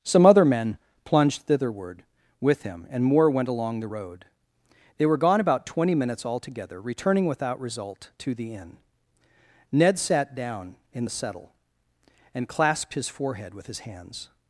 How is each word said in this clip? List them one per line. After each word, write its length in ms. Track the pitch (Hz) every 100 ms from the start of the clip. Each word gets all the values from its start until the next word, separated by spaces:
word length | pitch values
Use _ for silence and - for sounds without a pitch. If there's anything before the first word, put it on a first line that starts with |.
Some 220 | - 185
other 200 | 185 202
men 320 | 156 120 113 104 _ _
plunged 380 | - 156 143 -
thitherward 600 | - 143 127 101 90 90 _ _ _ _
with 240 | 135 147
him, 240 | 104 85 87
and 140 | 123
more 260 | 127 147 160
went 180 | 131 127
along 340 | 120 113 113
the 60 |
road. 400 | 110 107 95 90 - _ _ _ _ _ _ _
They 100 | 151
were 100 | 151
gone 240 | 170 208
about 260 | 185 131 -
twenty 280 | - 170
minutes 320 | 165 123 117 120
altogether, 540 | 120 - 117 92 92
returning 460 | 113 120 190 196 180
without 340 | 135 127 127
result 500 | 123 117 101 95 - _
to 160 | 139
the 200 | 120 113
inn. 220 | 107 85 - _ _ _ _ _ _ _ _ _
Ned 280 | 139 175 190
sat 360 | - 160 139
down 420 | 131 120 107 90 - _
in 120 | 127
the 80 | 117
settle, 420 | - 113 92 - _ _ _ _ _ _ _ _
and 140 | 123 123
clasped 460 | - 156 151 -
his 140 | 143 -
forehead 460 | - 135 104 98
with 120 | 101 -
his 140 | 107
hands. 500 | 117 90 90 110 - _